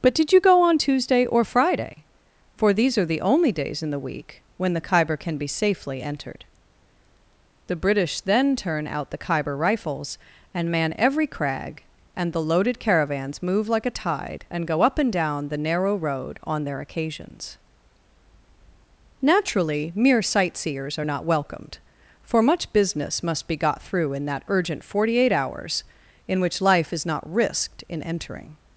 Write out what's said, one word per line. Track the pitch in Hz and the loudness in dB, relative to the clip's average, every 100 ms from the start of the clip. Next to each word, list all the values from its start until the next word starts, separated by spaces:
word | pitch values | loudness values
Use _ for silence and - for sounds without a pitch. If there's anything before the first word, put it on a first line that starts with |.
But | 254 | 2
did | 254 311 | 2 4
you | 370 | 6
go | 370 359 | 8 6
on | 349 320 | 6 4
Tuesday | - 269 247 247 247 | 2 0 2 2 4
or | 233 | 2
Friday?" | 226 247 302 135 110 - _ _ _ _ _ - | 2 2 2 0 -4 -10 _ _ _ _ _ 0
For | 214 | 2
these | 196 254 240 | 4 2 2
are | 165 | 0
the | 160 | 0
only | 190 302 320 | 2 4 2
days | 156 143 143 | 0 -4 -4
in | 156 | -4
the | 143 | -4
week | 135 - - - _ - | -6 -10 -14 -20 _ -4
when | 185 | -2
the | 170 | -2
Khyber | - 175 160 156 | 2 2 2 -2
can | 170 151 | -4 -6
be | 143 | -6
safely | - 208 190 - 135 | -2 0 0 -6 -8
entered. | 147 147 - - - _ _ _ _ _ _ _ _ _ _ _ - | -8 -8 -10 -16 -20 _ _ _ _ _ _ _ _ _ _ _ -6
The | 175 | -2
British | 185 208 170 - | 2 2 0 -4
then | 185 220 277 262 | 2 2 4 0
turn | 185 156 151 | -2 -4 -4
out | 151 143 | -6 -6
the | 156 | -8
Khyber | - 160 147 139 | -2 -2 -2 -2
Rifles | 170 220 160 139 147 - - - _ | 0 0 -4 -6 -8 -14 -18 -20 _
and | 180 170 | -4 -2
man | 170 160 - | 0 -2 0
every | 254 285 311 | 0 0 -4
crag, | - 147 135 147 151 _ _ _ - | -2 -4 -4 -8 -14 _ _ _ -4
and | 175 | -2
the | 160 | -2
loaded | 156 170 214 233 | 2 2 2 -2
caravans | 226 170 147 143 135 143 | 2 2 2 -2 -6 -6
move | 180 196 214 | -2 -2 0
like | 226 170 | -2 -2
a | - | -4
tide, | 180 143 - - - | -6 -4 -6 -12 -8
and | 175 165 | -8 -2
go | 160 | 2
up | 240 - | 2 2
and | 269 | 0
down | 180 156 147 143 | 0 -2 -2 -4
the | 151 | -4
narrow | 151 170 196 202 | -2 0 0 0
road | 156 135 131 - | -2 -4 -6 -10
on | - 156 143 | -6 -4 -4
their | 139 | -6
occasions. | 143 - 160 151 - - - - _ _ _ _ _ _ _ - _ _ - _ _ _ _ _ | -8 -6 -6 -8 -16 -16 -16 -16 _ _ _ _ _ _ _ -20 _ _ -20 _ _ _ _ _
Naturally | 269 381 392 196 160 147 156 180 | 4 4 4 -2 0 -2 -4 2
mere | 262 247 | 4 4
sightseers | - 208 185 - 170 135 139 151 | 2 0 0 -2 -6 -4 -6 -4
are | |
not | 151 139 160 | -4 -2 0
welcomed, | 160 - - - - _ _ _ _ | 0 -2 -14 -14 -20 _ _ _ _
for | - 226 | 0 4
much | 233 349 - | 4 2 2
business | 208 196 151 - - | 2 2 -2 -4 -4
must | 170 160 - | -4 -4 -4
be | 160 | 0
got | 156 - | 0 -2
through | - 185 151 | -4 -2 0
in | 139 143 | -2 -4
that | 143 - | -6 0
urgent | 190 175 156 | 0 0 -6
forty | - 202 220 240 | -4 0 2 4
eight | 254 | 4
hours | 165 131 - - - - - - _ - | 2 0 -6 -6 -8 -8 -20 -20 _ -4
in | 190 | 0
which | 180 - | 0 2
life | 190 185 160 | 4 4 2
is | 165 175 | -4 -4
not | 151 - | -4 -4
risked | 190 220 - - - - | 0 0 -2 -8 -10 -10
in | 165 | -8
entering. | 165 170 - - - 156 _ | -6 -6 -8 -12 -14 -20 _